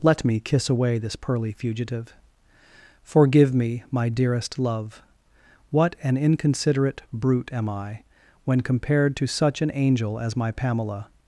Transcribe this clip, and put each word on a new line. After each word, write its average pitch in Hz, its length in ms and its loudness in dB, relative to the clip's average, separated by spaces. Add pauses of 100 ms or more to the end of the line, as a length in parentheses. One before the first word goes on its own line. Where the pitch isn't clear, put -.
Let 160 220 2
me 113 140 2
kiss - 280 0
away 120 300 0
this 110 180 -6
pearly 113 360 -4
fugitive. 113 640 -8 (880)
Forgive 143 500 6
me, 120 380 -2
my 120 180 0
dearest 120 480 -2
love! 110 460 -4 (680)
What 160 320 2
an 131 160 0
inconsiderate 143 840 0 (120)
brute 123 380 0
am 110 180 -4
I, 101 320 -8 (440)
when 131 160 2
compared 139 560 0
to 135 100 -2
such 143 340 0
an 156 140 -2
angel 123 420 0
as 117 200 -6
my 113 160 -2
Pamela! 110 560 -4 (180)